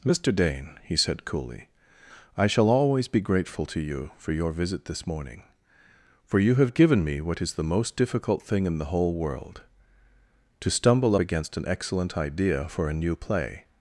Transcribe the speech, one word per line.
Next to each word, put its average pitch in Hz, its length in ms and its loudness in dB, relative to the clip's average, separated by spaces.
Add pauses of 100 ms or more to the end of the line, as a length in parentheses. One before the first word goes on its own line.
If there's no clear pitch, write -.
"Mister 135 280 0
Dane," 76 520 -2
he - 120 -4
said - 300 0
coolly, 62 440 -8 (680)
"I 101 120 2
shall 107 220 6
always 135 380 4
be 110 140 2
grateful 92 460 0
to - 120 -6
you 73 380 -6
for - 140 -6
your 82 200 0
visit 87 340 -4
this - 200 -10
morning, 73 380 -8 (840)
for 104 140 2
you 110 160 4
have 127 180 4
given 151 300 6
me 73 180 -2
what 82 200 -4
is 85 120 -4
the 80 100 -4
most 87 320 -2
difficult 120 460 -2
thing 98 240 -2
in 82 140 -2
the 73 120 -6
whole 87 220 0
world 78 480 -6 (1000)
to 92 120 -2
stumble 123 480 4
against 85 380 -2
an - 100 -6
excellent 90 480 -4
idea 78 540 -2
for 80 180 -2
a 76 60 -2
new 80 240 -2
play. 73 480 -6 (160)